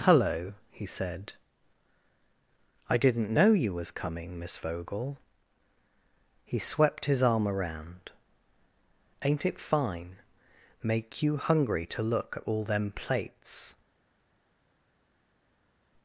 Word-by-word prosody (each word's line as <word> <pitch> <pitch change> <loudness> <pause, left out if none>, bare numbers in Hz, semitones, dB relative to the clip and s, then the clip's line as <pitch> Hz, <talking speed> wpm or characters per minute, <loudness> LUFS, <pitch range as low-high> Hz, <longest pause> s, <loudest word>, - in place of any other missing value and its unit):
"Hello," 90 +4 +5 0.2
he 105 - -9
said; 95 +3 -5 1.6
"I - - +5
didn't 120 -3 +3
know 210 - +8
you 135 - +3
was 85 -1 -5
coming, 85 +1 -7
Miss 85 0 -5
Vogel." 100 +12 -5 1.3
He - - -2
swept 150 0 +2
his 140 -3 +2
arm 115 -4 +4
around. 90 -2 -5 1.1
"Ain't 145 +4 +1
it 185 - -1
fine? 95 - -2 0.6
Make 115 +5 -2
you 150 0 +3
hungry 145 - +2
to - - -4
look 115 +1 -1
at - - -10
all 110 -1 -1
them 105 -1 -1
plates?" - - -4
110 Hz, 105 wpm, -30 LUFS, 90-135 Hz, 1.6 s, know